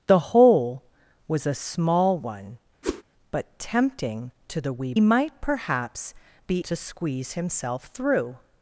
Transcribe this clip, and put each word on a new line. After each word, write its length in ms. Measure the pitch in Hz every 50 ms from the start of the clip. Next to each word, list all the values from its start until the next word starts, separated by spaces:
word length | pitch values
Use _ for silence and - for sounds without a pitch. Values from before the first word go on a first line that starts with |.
| _
The 120 | - 196 175
hole 640 | 151 - - 233 247 247 214 147 120 120 127 135 _ _ _ _ _ _ _ _ _
was 200 | - 160 147 -
a 60 | 147 135
small 640 | - - - - - 165 165 170 175 185 190 190
one, 400 | 160 - 120 107 101 98 98 120 - _ _ _ _ - - - - _ _ _ _ _ _
but 260 | - 143 - _ _
tempting 760 | _ - - - 233 254 269 - - 151 117 110 110 120 123 _ _ _ -
to 120 | - 165
the 120 | 131 139 127
wee 200 | 120 131 131 123 220
might 420 | 214 214 226 247 285 320 - _
perhaps 760 | - 285 294 247 - - 143 123 120 117 _ - - - - - _ _ _ _ _
be 180 | - 185 180
to 180 | 170 - 170
squeeze 560 | - - - - - 175 156 131 131 131 -
himself 540 | - 175 170 - - - - 123 123 127 - - _
through. 420 | - 254 285 269 175 120 123 127 - _ _ _ _